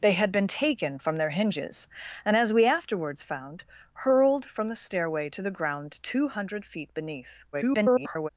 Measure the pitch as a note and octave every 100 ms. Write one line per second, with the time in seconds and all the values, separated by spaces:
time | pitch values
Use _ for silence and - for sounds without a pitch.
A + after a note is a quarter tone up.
0 | G#3 F3+ G#3 G3+ G3 - D4+ C4 D3 C#3
1 | D#3+ D#3+ D#3 D#3 G#3+ E3 - - - -
2 | - - G#3 A3 A3+ A3+ A#3 D#4 - G3
3 | D3+ C#3+ - C#3 C3+ D#3+ - - - -
4 | C4 C4 C4+ C#4 B3 - A3 A3+ - F#3
5 | E3 D#3 D3 - G3 F#3 D#3 C#3+ D3 -
6 | - B3+ C#4+ G#3 G3 G#3 G3+ E3 C#3+ -
7 | D#3 C#3+ - - - C#3+ A#3+ C4+ G#3 B3
8 | - E3 D#3